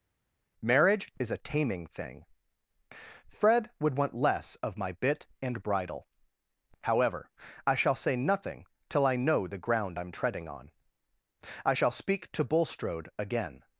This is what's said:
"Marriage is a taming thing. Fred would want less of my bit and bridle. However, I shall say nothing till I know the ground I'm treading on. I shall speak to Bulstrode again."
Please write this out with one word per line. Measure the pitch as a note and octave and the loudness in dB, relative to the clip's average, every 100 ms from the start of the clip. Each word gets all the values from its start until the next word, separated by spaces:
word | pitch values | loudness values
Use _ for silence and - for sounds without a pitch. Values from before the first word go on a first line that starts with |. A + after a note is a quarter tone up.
| _ _ _ _ _ _ | _ _ _ _ _ _
"Marriage | A2+ C3 F3+ G#3 - - | 2 4 6 2 -4 -8
is | G#2+ | -4
a | G#2+ | -4
taming | - D3 C#3 F2+ E2 | -2 0 0 -2 -6
thing. | - D2+ C#2 - _ _ _ _ _ _ - - - - | -10 -10 -12 -20 _ _ _ _ _ _ -20 -20 -20 -20
Fred | - G#3 A#3+ G#3+ _ | 2 4 4 0 _
would | D3+ C3+ | 0 2
want | C#3 A#2+ | -2 2
less | C#3 F#2 - - | 2 2 -6 -6
of | B2 F#2+ | -6 -4
my | F#2+ | -6
bit | F2+ B2+ D3+ - - | 0 0 0 -6 -6
and | C3 A#2 | -4 -4
bridle. | G#2 G2 F2+ C#2+ _ _ _ _ _ _ _ _ | 0 -2 -2 -8 _ _ _ _ _ _ _ _
However, | - A#2 B2 E2+ - _ - - - | 2 4 4 0 -12 _ -20 -2 0
I | C#3 | 2
shall | D#3 C3+ | 2 2
say | D#3 B2 | 0 0
nothing | C#3+ G3 - C2 - _ _ | 0 0 -2 -10 -16 _ _
till | D3 C#3 | 2 2
I | B2+ | 2
know | C3+ C#3 F#2 | 2 2 0
the | F#2+ | -6
ground | A#2 A#2 G2 E2+ | 0 2 2 -4
I'm | F2+ | -8
treading | E2+ B2+ F#2+ E2 | -2 -2 -2 -8
on. | C#2+ C#2 _ _ _ _ _ _ _ - - - | -12 -14 _ _ _ _ _ _ _ -16 -4 0
I | |
shall | C3 C3 | 2 0
speak | - - G3 - | 0 -2 -2 -2
to | - | -4
Bulstrode | C3 D#3+ E3 - G#2+ E2 D#2+ - | 2 2 0 -2 -4 -4 -6 -8
again." | G#2 A#2 F2+ C2 _ | -4 -2 -4 -8 _